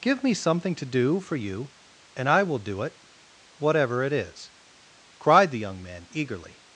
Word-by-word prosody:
'Give 265 +1 0
me 260 -4 +3
something 175 0 0
to 150 - -9
do 130 +6 +1
for 185 -4 -7
you, 120 +2 -7 0.4
and 130 +1 -4
I 190 +7 +6
will 150 -9 -3
do 100 0 -8
it, - - -7 0.6
whatever 145 -5 +2
it 135 +2 -1
is,' 105 - -5 0.7
cried 180 +4 +7
the 120 - -5
young 95 -3 -9
man 90 -1 -16
eagerly. 120 - -8
140 Hz, 180 wpm, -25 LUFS, 105-165 Hz, 0.7 s, cried